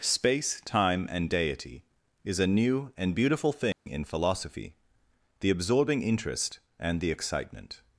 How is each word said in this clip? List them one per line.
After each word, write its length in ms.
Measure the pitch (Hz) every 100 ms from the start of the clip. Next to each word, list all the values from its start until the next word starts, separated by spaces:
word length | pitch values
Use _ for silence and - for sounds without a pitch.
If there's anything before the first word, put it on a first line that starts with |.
Space, 580 | - - 123 139 151 -
Time 440 | - 110 95 90 92
and 180 | 90 82
Deity 540 | 87 80 67 69 62 _ _ _ _
is 160 | 101 92
a 80 | 95
new 460 | 101 120 131 139 -
and 180 | 92
beautiful 380 | 90 135 151 151
thing 380 | 143 117 - -
in 160 | 71 73
philosophy; 680 | 80 87 95 76 - 52 _ _ _ _ _ _ _
the 80 | 95
absorbing 520 | 90 90 127 147 139
interest 580 | 110 113 - 64 - - _ _
and 220 | 85 85
the 100 | 85
excitement. 720 | 78 - 73 - 50 50 - _